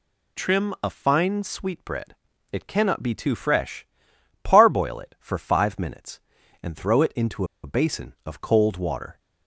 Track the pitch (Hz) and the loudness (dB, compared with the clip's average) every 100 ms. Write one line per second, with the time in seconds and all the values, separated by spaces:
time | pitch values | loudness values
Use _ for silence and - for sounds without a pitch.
0 | _ _ _ - - 190 208 - 98 - | _ _ _ -8 -2 0 0 -4 -6 -2
1 | - 151 185 202 196 - 190 180 - 69 | 0 2 2 -2 -6 -8 -8 -8 -8 -10
2 | - - _ _ _ 92 - 196 214 - | -10 -20 _ _ _ -8 -4 0 0 0
3 | 120 110 147 117 - 131 67 - _ _ | -4 -2 -2 -2 0 0 0 -14 _ _
4 | _ _ _ _ - 196 226 113 69 57 | _ _ _ _ 4 6 8 4 -2 -6
5 | - _ - 90 - 82 104 - 82 - | -12 _ -8 -8 0 2 2 -2 -8 -8
6 | - - _ _ _ _ 87 78 98 120 | -16 -20 _ _ _ _ -10 -6 2 2
7 | 156 - 113 - 92 _ 73 117 151 - | 2 0 -2 -2 -6 _ -6 -2 -2 -4
8 | 62 _ - 76 - 110 107 92 87 67 | -12 _ -12 -12 2 4 4 0 -4 -4
9 | - - _ _ | -8 -16 _ _